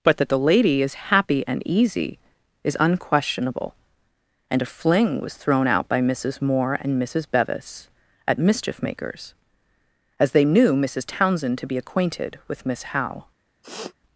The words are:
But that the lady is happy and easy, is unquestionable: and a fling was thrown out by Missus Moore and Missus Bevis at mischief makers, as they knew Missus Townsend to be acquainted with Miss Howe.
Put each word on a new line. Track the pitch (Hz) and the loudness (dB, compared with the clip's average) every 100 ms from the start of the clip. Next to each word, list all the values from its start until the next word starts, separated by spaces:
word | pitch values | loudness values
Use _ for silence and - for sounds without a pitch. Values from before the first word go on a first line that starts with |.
But | - 151 | 2 2
that | 139 | 0
the | 135 | 0
lady | 143 208 220 139 | 4 4 4 2
is | 135 - - | -2 -6 2
happy | 196 - 139 - | 2 4 -2 0
and | - | -6
easy, | - 185 240 90 78 - _ _ _ _ | 0 2 2 0 -6 -8 _ _ _ _
is | 135 143 | -6 0
unquestionable: | 160 180 - 147 - - 127 - - _ _ _ _ _ _ _ _ | 0 0 0 0 0 -4 -6 -6 -10 _ _ _ _ _ _ _ _
and | 135 | -4
a | 127 | -4
fling | - 160 175 226 139 | -2 2 2 2 -2
was | - | -6
thrown | - - 135 131 | -6 0 2 4
out | 98 - | 2 2
by | 127 | 0
Missus | 127 127 127 - | 0 -2 -6 -2
Moore | 139 131 131 | 0 0 0
and | 139 139 131 | -2 -2 -2
Missus | 123 160 156 | -2 -4 0
Bevis | 127 - - - - - _ _ _ - | 0 0 -4 -10 -20 -20 _ _ _ -4
at | 135 | 2
mischief | 175 214 - - | 2 2 -4 -6
makers, | - - - - - _ _ _ _ _ _ _ _ _ | -8 -6 -10 -10 -18 _ _ _ _ _ _ _ _ _
as | 143 | 2
they | 151 | 4
knew | 143 180 240 | 6 6 4
Missus | 139 139 131 | 2 0 -4
Townsend | - - 190 175 131 127 | -8 0 0 2 -2 -4
to | - | -4
be | 127 | -6
acquainted | - 190 180 - - - - | -4 -2 -2 -2 -8 -10 -10
with | - | -6
Miss | 131 123 - 143 | -4 -6 -4 -4
Howe. | 123 - - _ _ _ - - - _ _ | -4 -8 -18 _ _ _ -18 -14 -14 _ _